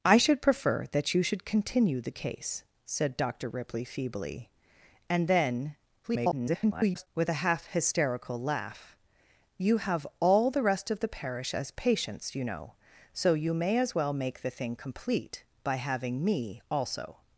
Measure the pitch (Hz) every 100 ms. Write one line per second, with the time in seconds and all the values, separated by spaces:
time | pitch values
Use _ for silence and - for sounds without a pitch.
0 | 180 226 - 285 - - 147 - - 147
1 | - 180 175 196 - 214 - 254 208 127
2 | 120 - 143 - - - _ _ - -
3 | 147 127 131 - 123 123 120 117 123 -
4 | 131 104 76 76 117 _ _ _ _ _
5 | _ 175 170 185 139 120 147 - _ _
6 | - 233 190 139 120 170 220 - 214 180
7 | - - 165 151 180 165 - 175 - -
8 | 143 123 - 120 131 139 101 - - _
9 | _ _ _ _ _ - 185 226 202 170
10 | 143 _ 180 202 247 269 220 190 - 214
11 | 214 - 135 123 127 - 139 - 247 220
12 | - 101 - 139 123 82 78 _ _ -
13 | - - 185 156 160 165 175 233 254 170
14 | 143 143 131 - 127 - 120 117 135 -
15 | - 220 110 - _ _ 139 131 135 127
16 | 123 127 185 175 113 113 _ 147 127 -
17 | - - _